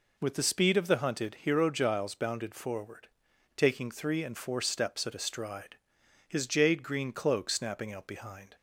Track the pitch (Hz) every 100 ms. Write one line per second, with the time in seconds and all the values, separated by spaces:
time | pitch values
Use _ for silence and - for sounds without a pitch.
0 | _ _ 143 143 135 - 185 196 175 147
1 | 139 113 107 - - 147 165 139 123 104
2 | 101 - 117 117 110 - 127 113 107 -
3 | - _ _ _ _ - 143 - 123 -
4 | 151 160 147 117 - 127 - - 110 -
5 | 117 104 - - 107 101 - - _ _
6 | _ _ _ 156 127 151 151 160 135 139
7 | 135 - 151 113 92 - 113 98 110 98
8 | - 101 110 98 98 -